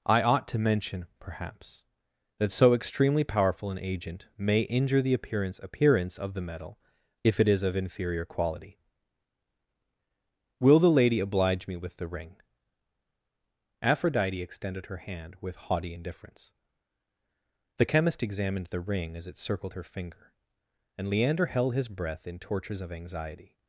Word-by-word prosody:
I 115 Hz, +1 st, +5 dB
ought 120 Hz, +1 st, +3 dB
to -, -, -3 dB
mention, 105 Hz, -4 st, -1 dB
perhaps, -, -, -13 dB, 0.5 s
that 105 Hz, -2 st, +1 dB
so 125 Hz, +5 st, +7 dB
extremely 140 Hz, +5 st, +2 dB
powerful 100 Hz, -4 st, 0 dB
an 95 Hz, -, -5 dB
agent 95 Hz, -1 st, -7 dB
may 105 Hz, +1 st, +2 dB
injure 135 Hz, +4 st, +2 dB
the 130 Hz, 0 st, +1 dB
appearance 100 Hz, -6 st, -3 dB
appearance 110 Hz, -12 st, +2 dB
of 100 Hz, -1 st, -6 dB
the 95 Hz, -, -6 dB
metal 80 Hz, -3 st, -10 dB, 0.4 s
if 110 Hz, -3 st, +3 dB
it 110 Hz, -, +6 dB
is 100 Hz, -2 st, +4 dB
of 95 Hz, -1 st, -1 dB
inferior 90 Hz, -3 st, -4 dB
quality. 85 Hz, -2 st, -5 dB, 1.8 s
Will 140 Hz, +5 st, +9 dB
the 175 Hz, +1 st, +7 dB
lady 120 Hz, -7 st, +5 dB
oblige 95 Hz, -1 st, +1 dB
me 95 Hz, -, -6 dB
with 90 Hz, +1 st, -10 dB
the 85 Hz, -, -7 dB
ring?" 85 Hz, +1 st, -11 dB, 1.5 s
Aphrodite 95 Hz, -1 st, +2 dB
extended 95 Hz, +1 st, -9 dB
her 95 Hz, -, -9 dB
hand 90 Hz, -1 st, -11 dB
with 95 Hz, -1 st, -8 dB
haughty 85 Hz, -2 st, -4 dB
indifference. 85 Hz, 0 st, -14 dB, 1.2 s
The -, -, +4 dB
chemist 155 Hz, -1 st, +2 dB
examined 95 Hz, -4 st, -3 dB
the 90 Hz, -, -4 dB
ring 85 Hz, -3 st, -5 dB
as 85 Hz, +2 st, -11 dB
it -, -, -14 dB
circled -, -, -4 dB
her -, -, -9 dB
finger, 90 Hz, -3 st, -12 dB, 0.7 s
and 95 Hz, -, -5 dB
Leander 130 Hz, -, +2 dB
held 125 Hz, -4 st, 0 dB
his 130 Hz, -3 st, -2 dB
breath 90 Hz, -4 st, -7 dB
in 90 Hz, 0 st, -10 dB
tortures 95 Hz, +1 st, -6 dB
of 90 Hz, -1 st, -10 dB
anxiety. 85 Hz, -2 st, -11 dB
95 Hz, 150 wpm, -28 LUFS, 90-115 Hz, 1.8 s, Will